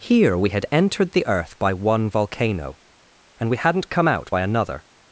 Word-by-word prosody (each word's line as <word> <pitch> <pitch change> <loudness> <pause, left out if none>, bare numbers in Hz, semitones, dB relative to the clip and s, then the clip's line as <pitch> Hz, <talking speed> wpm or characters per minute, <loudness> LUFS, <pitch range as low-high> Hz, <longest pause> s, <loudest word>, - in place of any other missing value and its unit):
Here 235 - +4
we 100 +3 +1
had 100 0 -2
entered 190 +4 +2
the 185 - +1
earth 90 -4 -2
by 95 -1 +1
one 110 +3 0
volcano, 105 - -3 0.6
and 115 +1 -2
we 125 - +1
hadn't 175 +6 0
come 170 -2 +2
out 155 - -1
by 90 -1 0
another. 105 +1 -2
110 Hz, 190 wpm, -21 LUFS, -, 0.6 s, Here